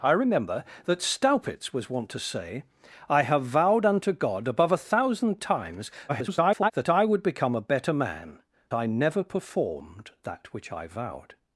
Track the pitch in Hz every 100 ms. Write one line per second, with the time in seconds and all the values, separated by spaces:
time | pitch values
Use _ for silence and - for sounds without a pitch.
0 | 135 175 262 180 92 98 - - - 175
1 | - - 269 285 - 85 - 131 - 127
2 | 110 139 - 110 85 117 - _ - -
3 | - 147 131 147 127 143 180 220 208 202
4 | 202 185 131 95 120 117 170 180 - 214
5 | 262 226 233 196 - 165 85 87 113 -
6 | - 123 131 170 175 214 202 - 123 175
7 | 214 208 190 143 131 120 104 139 - 147
8 | 120 80 80 - _ _ _ 117 113 113
9 | 151 202 185 190 - 190 110 73 76 90
10 | - _ - 85 - 107 - 85 82 101
11 | 117 65 - - _